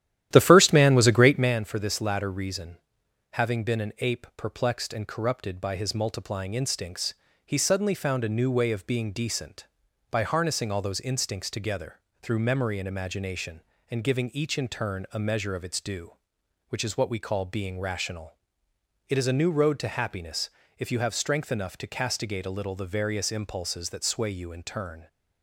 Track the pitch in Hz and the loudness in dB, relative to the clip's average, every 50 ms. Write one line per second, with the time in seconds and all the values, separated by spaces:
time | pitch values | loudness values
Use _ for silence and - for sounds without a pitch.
0 | _ _ _ _ _ _ - 135 - - 165 196 - - - 151 143 139 135 123 | _ _ _ _ _ _ 8 8 12 12 12 12 12 10 8 8 8 10 8 8
1 | 113 120 107 113 120 135 143 - 127 123 120 113 107 - - 110 101 104 - - | 8 8 8 10 8 8 8 6 2 2 2 0 -2 -4 -4 -4 -2 -2 -4 -2
2 | 110 104 101 101 101 98 92 98 95 95 90 92 85 85 85 - _ _ _ _ | -2 -2 -2 0 -2 -4 -4 -4 -6 -6 -6 -8 -10 -12 -16 -20 _ _ _ _
3 | _ _ _ _ _ _ - - 120 113 120 117 107 117 117 110 104 104 - - | _ _ _ _ _ _ -2 -2 0 0 0 -2 0 0 0 0 -2 -6 -6 -4
4 | 127 127 120 - - - _ - - 110 _ - 131 120 120 - - - - 113 | -2 -2 -2 -4 -8 -20 _ -8 -8 -8 _ 0 0 0 0 -2 -8 -8 -6 -8
5 | 104 - - - 107 120 127 - - 101 90 90 - 98 98 90 107 98 - 110 | -8 -6 -6 -2 -2 -2 -2 -2 -6 -8 -8 -6 -6 -6 -4 -4 -4 -4 -2 -2
6 | 107 113 - - 92 - 104 95 95 95 104 123 135 - - - 98 87 92 - | -2 -2 -4 -8 -8 -6 -6 -6 -4 -4 -4 -4 -2 -4 -4 -6 -8 -12 -8 -6
7 | - - - _ _ _ _ _ _ - - 143 - - 190 196 208 208 185 - | -8 -8 -8 _ _ _ _ _ _ -4 -2 -2 2 2 2 2 2 -2 -2 -2
8 | - 143 131 127 117 107 107 117 127 131 123 123 120 117 110 101 - - 123 117 | -2 -2 0 0 0 0 0 2 2 2 2 2 2 2 0 -4 -2 -2 -2 -2
9 | 113 107 95 - 117 110 - - 80 69 - - - _ _ _ _ _ _ _ | -2 -4 -4 -4 -4 -4 -4 -6 -8 -10 -16 -20 -20 _ _ _ _ _ _ _
10 | _ _ - 117 107 - - 160 170 160 - - 120 107 101 101 95 101 95 95 | _ _ 0 0 0 2 0 2 2 0 0 -2 -2 -2 -2 -2 -2 -2 -4 -4
11 | - 127 131 123 - - 107 95 - - - 113 98 110 101 92 80 - - _ | -4 -4 -4 -4 -4 -4 -6 -8 -8 -8 -8 -6 -4 -4 -4 -4 -8 -12 -16 _
12 | _ _ _ _ - - 117 110 113 120 131 139 127 110 104 98 92 95 95 98 | _ _ _ _ -4 -2 0 0 2 0 0 0 0 -2 -2 -4 -4 -6 -4 -4
13 | 92 92 - 101 98 95 92 87 - 87 82 78 _ _ _ _ _ _ 120 117 | -6 -6 -6 -6 -6 -6 -6 -6 -8 -10 -12 -16 _ _ _ _ _ _ -6 -2
14 | 107 135 127 127 123 120 - 139 156 - - 151 135 117 - - 113 104 95 95 | 0 0 0 0 -2 -4 -4 -6 -4 -4 -2 -4 -4 -6 -4 -4 -4 -4 -4 -6
15 | 95 - - 110 104 107 110 113 98 104 95 90 85 90 - - _ 101 98 90 | -8 -6 -6 -2 -2 0 0 -2 -2 -4 -6 -6 -6 -8 -8 -8 _ -6 -6 -6
16 | 85 - - _ _ _ _ _ _ _ _ _ _ _ - 107 - 107 - - | -8 -14 -20 _ _ _ _ _ _ _ _ _ _ _ -6 -4 -4 -4 0 0
17 | 131 95 117 107 - - 107 98 95 92 - 110 98 95 92 90 95 95 90 87 | 0 0 0 -6 -2 -2 -2 -2 -2 -2 -4 -4 -4 -4 -6 -4 -4 -4 -4 -4
18 | - - 92 82 80 78 _ _ _ _ _ _ _ _ _ _ _ _ _ _ | -6 -8 -8 -12 -14 -16 _ _ _ _ _ _ _ _ _ _ _ _ _ _
19 | _ _ 139 135 123 131 127 135 156 180 160 143 147 151 147 - - 104 - - | _ _ -2 0 0 0 0 2 2 2 2 4 2 2 2 0 -4 -4 -4 -4
20 | 120 104 - 95 82 80 - - - - _ _ _ _ _ _ 127 - 123 113 | -4 -4 -6 -10 -10 -8 -6 -6 -8 -8 _ _ _ _ _ _ -6 -4 -2 -2
21 | 120 117 - - - - 143 156 147 - 127 107 95 90 - - - - - - | -2 -2 -2 -4 -2 -2 -2 -2 -2 -4 -4 -4 -4 -6 -8 -10 -12 -10 -4 -4
22 | 131 120 - - 123 104 104 92 92 95 95 101 98 98 95 92 98 87 92 107 | -4 -4 -2 -6 -6 -6 -6 -6 -6 -6 -6 -6 -6 -6 -6 -6 -8 -4 -2 -2
23 | 107 107 107 104 95 - 110 107 104 - - 95 87 - - 90 85 - - - | -2 0 -2 -2 -4 -4 -4 -6 -6 -6 -8 -8 -6 -6 -8 -8 -8 -10 -8 -6
24 | - - - - 113 104 98 90 87 85 82 87 87 - - 110 98 87 80 82 | -6 -4 -2 -2 -4 -4 -4 -6 -10 -10 -12 -12 -12 -8 -8 -8 -8 -8 -12 -16
25 | 80 _ _ _ _ _ _ _ | -20 _ _ _ _ _ _ _